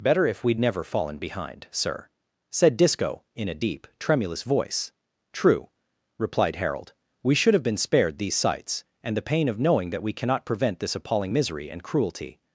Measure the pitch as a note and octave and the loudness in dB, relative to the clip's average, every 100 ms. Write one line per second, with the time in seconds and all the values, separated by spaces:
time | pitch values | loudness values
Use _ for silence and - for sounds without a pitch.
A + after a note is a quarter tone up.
0 | G#2 E3+ D3+ G#2 A#2+ A2+ A#2+ F#2 E2 A2 | 4 4 2 2 0 4 2 0 -4 -2
1 | D2+ D2 D#2+ G2+ D2 - - - - - | -2 -6 -8 -8 -10 -12 -12 -6 -4 -6
2 | - _ _ _ _ - E3+ A2+ F3 - | -12 _ _ _ _ 4 4 6 2 4
3 | D#2+ - _ - G2 D#2 A2 - - _ | -2 -4 _ -8 -6 -2 -4 -4 -12 _
4 | - D3 F#2+ E2 A#2+ C3+ - - - _ | 0 0 0 -6 -2 -2 -2 -6 -8 _
5 | _ _ _ - F#3 F2 C2 _ _ _ | _ _ _ 2 4 4 -2 _ _ _
6 | _ - A2 - F2+ D#2+ F2 C#2 - _ | _ -6 -2 2 0 0 -2 -4 -10 _
7 | _ _ B2 C#3+ A3+ G3+ A#2 G#2 - D3 | _ _ 0 4 4 4 2 -2 2 4
8 | F2 D2 G2 - A#2 C#2+ - - _ _ | 2 0 -4 0 0 -2 -6 -10 _ _
9 | B2 G#2+ - D#3+ D3 G#2 D3+ C3+ F2+ F2 | -4 -4 0 0 0 0 2 2 0 -4
10 | G#2+ - A#2+ C3 - G#2+ B2 F2+ G2 F#2+ | -4 -4 -2 -2 -2 -2 -2 -2 -6 -6
11 | - A2 F#2+ B2+ C#3 D2+ D2 F2 - D#3 | -2 -2 0 0 -2 -6 -10 -12 -4 -2
12 | F#2+ - C2+ - _ | -2 -4 -14 -14 _